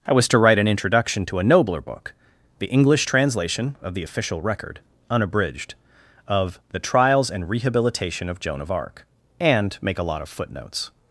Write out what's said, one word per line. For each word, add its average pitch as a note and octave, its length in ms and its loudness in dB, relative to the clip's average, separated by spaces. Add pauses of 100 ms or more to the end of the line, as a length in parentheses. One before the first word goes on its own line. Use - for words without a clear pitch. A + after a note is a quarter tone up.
I - 80 2
was B2+ 160 6
to A2+ 100 0
write A2 180 8
an G#2 100 4
introduction G#2 600 0
to F#2+ 100 -6
a F2+ 60 0
nobler A2 380 4
book - 320 -14 (440)
the - 100 -6
English C#3 400 4
translation C3 760 -2
of F#2 120 -8
the F2+ 100 -6
Official E2 400 -6
Record F#2+ 380 -6 (320)
(unabridged) G2+ 640 -2 (520)
of F#2+ 320 -2 (120)
the F#2 80 -6
Trials C3 500 2
and F2 200 -6
Rehabilitation A#2 800 -2
of F2 100 -8
Joan C#2+ 220 -6
of D#2 100 -8
Arc, D#2+ 340 -8 (340)
and A2+ 400 2
make F#2+ 200 -4
a F2+ 40 -2
lot D#2 200 -4
of D2+ 60 -12
footnotes. - 600 -10 (200)